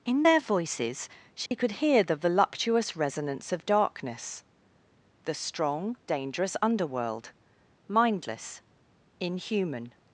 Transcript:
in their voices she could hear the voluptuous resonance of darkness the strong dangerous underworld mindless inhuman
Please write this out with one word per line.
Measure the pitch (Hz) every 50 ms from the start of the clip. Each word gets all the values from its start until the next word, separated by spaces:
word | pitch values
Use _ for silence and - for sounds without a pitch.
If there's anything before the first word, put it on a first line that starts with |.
| _
in | 240 247 285
their | 302 330 320 320
voices | - - 208 180 170 151 - - 120 117 131 - - - - - - - _
she | - - - 247
could | - 247 226 202 -
hear | 302 302 285 233 190
the | 156 160
voluptuous | 147 165 175 175 190 196 - - - - 226 226 233 220 - -
resonance | 160 151 139 - 156 147 143 139 135 - -
of | 185 160 -
darkness | - 208 208 202 - - - - 127 113 - - - - - _ _ _ _ _ _ _ _ _ _ _ _ _ _ _ _ _
the | 165 151
strong | - - - - - 160 147 143 156 185 220 247 _ _
dangerous | - 160 139 135 135 131 - 185 190 - -
underworld | 214 226 233 208 180 143 131 127 120 113 110 113 - - _ _ _ _ _ _ _ _ _ _ _
mindless | - 202 220 240 233 214 175 - - 110 - - - - - _ _ _ _ _ _ _ _ _ _ _ _
inhuman | 175 175 180 180 - - 220 202 185 170 135 120 117 120 _ _ _ _